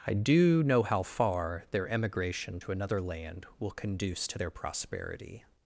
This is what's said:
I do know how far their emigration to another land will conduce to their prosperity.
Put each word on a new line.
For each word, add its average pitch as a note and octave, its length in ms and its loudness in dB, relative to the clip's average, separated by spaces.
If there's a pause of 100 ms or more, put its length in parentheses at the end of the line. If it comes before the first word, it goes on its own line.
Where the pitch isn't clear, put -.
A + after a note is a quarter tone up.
I G#2+ 80 0
do D#3+ 480 6
know C3 180 6
how G#2 220 2
far F2 640 0
their F#2+ 180 0
emigration F#2 720 -2
to - 120 -8
another G2 300 0
land E2+ 440 -6 (140)
will G#2 120 -4
conduce F#2+ 580 -4
to - 100 -8
their F2 140 -2
prosperity. - 920 -8 (220)